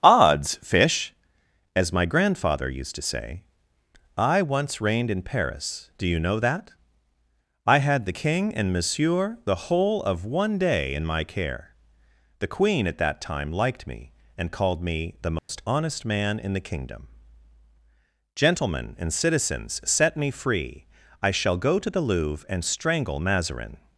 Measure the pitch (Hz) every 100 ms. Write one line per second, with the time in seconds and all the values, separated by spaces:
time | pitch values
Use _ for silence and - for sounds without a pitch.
0 | 175 226 82 73 71 - - 87 147 -
1 | - _ _ _ _ _ _ 95 87 87
2 | 87 156 202 185 82 73 65 65 65 -
3 | - 62 55 87 _ _ _ _ _ -
4 | _ - 120 185 160 135 143 - 107 113
5 | 120 95 - 131 69 60 - - - -
6 | 92 82 85 107 120 170 - _ _ _
7 | _ _ _ _ _ _ - 143 143 143
8 | 98 - 151 170 214 117 95 90 85 -
9 | 156 175 196 226 - 190 - 175 196 214
10 | 101 87 101 156 214 202 180 101 67 71
11 | 80 80 78 - 76 60 - _ _ _
12 | _ _ _ _ 98 - 202 180 92 -
13 | 78 71 - 73 71 85 127 127 - 58
14 | 64 _ _ - 85 - 98 87 87 80
15 | 80 - 85 80 - - - 139 160 -
16 | 113 104 104 107 98 98 - 71 64 57
17 | - - - - - - _ _ _ _
18 | _ _ _ - 147 175 117 71 58 -
19 | 82 - 165 160 - 64 55 - - -
20 | 160 156 143 - 135 101 64 76 _ -
21 | - - 98 95 101 90 127 190 226 190
22 | 135 90 76 76 - 92 - - 160 165
23 | 107 71 90 95 85 62 55 - _